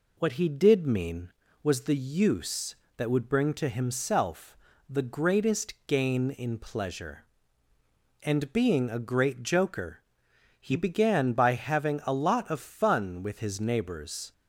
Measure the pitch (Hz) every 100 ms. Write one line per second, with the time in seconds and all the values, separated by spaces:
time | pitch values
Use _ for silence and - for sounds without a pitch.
0 | _ _ 165 127 175 143 202 220 151 104
1 | 85 85 90 _ _ _ 147 131 127 143
2 | 131 160 208 101 - - - - _ -
3 | 120 127 - 139 147 147 147 104 127 127
4 | - 202 95 80 - - _ _ - 139
5 | 127 143 170 202 220 208 - - - 139
6 | 131 127 131 135 120 113 - 113 95 -
7 | 80 71 _ _ _ _ _ _ _ _
8 | _ _ - 147 139 226 247 151 123 120
9 | 113 127 135 123 120 175 190 - 85 -
10 | _ _ _ _ _ _ - 135 190 170
11 | 220 185 131 120 123 123 131 151 151 147
12 | - 135 156 240 190 156 - - 214 147
13 | 95 90 101 - 107 98 110 120 92 82
14 | 73 - - _